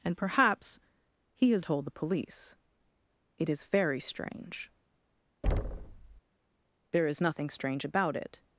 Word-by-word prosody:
"And 175 - -2
perhaps 200 +7 +3 0.5
he 255 -2 +5
has 200 -7 +2
told 145 -3 -1
the 155 - -8
police. 165 +4 -5 0.8
It 160 0 -2
is 150 -1 -1
very 170 -10 +2
strange." - - -8 2.2
"There 170 -2 +4
is 145 +1 -2
nothing 150 -4 0
strange 135 0 -3
about 195 0 +1
it. - - -9
160 Hz, 120 wpm, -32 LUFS, 145-195 Hz, 2.2 s, he